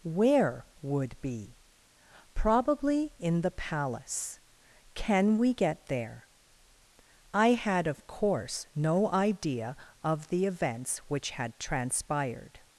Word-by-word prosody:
Where 220 - +4 0.2
would 140 -3 -3
be?" 120 -8 -8 0.8
"Probably 290 +6 +2
in 170 0 +1
the 185 0 0
palace." 140 -9 -4 0.5
"Can 210 +1 +3
we 250 +2 +4
get 190 -10 -1
there?" 120 -5 -6 1.1
I 220 +3 +7
had, 200 -8 +2
of 150 -3 -4
course, 200 -4 -1
no 165 +7 +2
idea 160 - 0 0.3
of 155 0 -1
the 180 +2 +1
events 130 -10 -2
which 145 -1 -3
had 120 -3 -7
transpired. 130 0 -2
170 Hz, 110 wpm, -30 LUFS, 140-215 Hz, 1.1 s, I